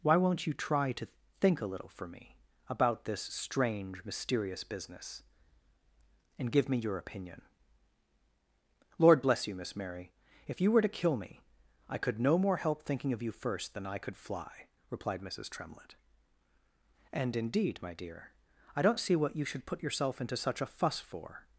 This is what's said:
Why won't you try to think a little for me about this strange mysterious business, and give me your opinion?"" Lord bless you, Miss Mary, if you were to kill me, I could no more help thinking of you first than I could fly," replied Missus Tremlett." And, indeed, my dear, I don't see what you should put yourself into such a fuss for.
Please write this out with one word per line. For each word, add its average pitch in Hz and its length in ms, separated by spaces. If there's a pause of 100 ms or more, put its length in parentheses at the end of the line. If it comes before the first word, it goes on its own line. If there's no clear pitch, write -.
Why 151 160
won't 180 300
you 151 60
try 143 400
to - 140 (320)
think 190 220
a 110 60
little 95 220
for - 180
me - 300 (320)
about 120 360
this 107 160
strange 98 840
mysterious 101 580
business, - 600 (1120)
and 120 160
give 139 160
me 131 80
your 110 200
opinion?"" 87 440 (1600)
Lord 160 240
bless 127 260
you, 101 80
Miss 90 200
Mary, 90 380 (340)
if 139 140
you 196 100
were 220 120
to 208 160
kill 160 180
me, - 240 (460)
I - 100
could 110 220
no 139 180
more 190 200
help 151 260
thinking 139 300
of 110 100
you 117 80
first - 420
than 98 140
I 98 120
could - 180
fly," - 500 (220)
replied 98 320
Missus 98 260
Tremlett." - 480 (1160)
And, 127 240
indeed, 117 440
my 87 120
dear, 82 400 (420)
I 147 60
don't 220 180
see - 160
what 151 220
you 147 80
should - 200
put - 180
yourself 139 360
into 123 160
such - 260
a 131 60
fuss - 320
for. - 480 (120)